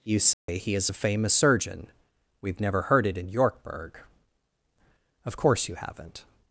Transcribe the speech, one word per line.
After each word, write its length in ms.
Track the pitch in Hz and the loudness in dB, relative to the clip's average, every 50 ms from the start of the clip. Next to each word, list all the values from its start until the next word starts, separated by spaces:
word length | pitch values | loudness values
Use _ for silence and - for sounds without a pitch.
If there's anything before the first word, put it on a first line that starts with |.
| _ | _
You 140 | 110 107 | 2 0
say 400 | 104 - - - _ _ - 87 | 4 4 2 0 _ _ -6 -6
he 160 | 95 - 107 101 | -4 -2 -2 -2
is 160 | 98 95 | 0 -2
a 60 | - 98 | -2 -4
famous 400 | - - 107 101 107 110 101 | -2 0 0 0 2 2 2
surgeon? 560 | - - - 143 131 107 - 98 92 82 - - _ _ _ _ _ _ _ _ _ _ | 2 4 6 6 6 4 2 -6 -10 -12 -14 -18 _ _ _ _ _ _ _ _ _ _
We've 200 | - 98 90 - | -8 -8 -4 -2
never 240 | 104 101 95 95 - | -2 0 0 0 2
heard 240 | - 139 131 104 | 2 2 2 2
it 100 | 101 90 | 0 -2
in 140 | 92 87 95 | -4 -8 -6
Yorkburg." 640 | 98 120 131 117 - - _ - - 73 82 82 - - - _ _ _ _ _ _ _ _ _ _ _ _ _ _ _ _ _ _ _ _ _ _ _ _ | 0 2 2 0 0 -4 _ -12 -12 -12 -12 -14 -16 -20 -20 _ _ _ _ _ _ _ _ _ _ _ _ _ _ _ _ _ _ _ _ _ _ _ _
"Of 120 | 123 - | -10 -6
course 320 | - - 147 117 - - - | 2 4 4 4 4 0 -6
you 60 | - | -8
haven't. 520 | - - - - - 80 85 - - - _ _ _ _ _ | -10 -10 -12 -12 -14 -16 -16 -18 -20 -20 _ _ _ _ _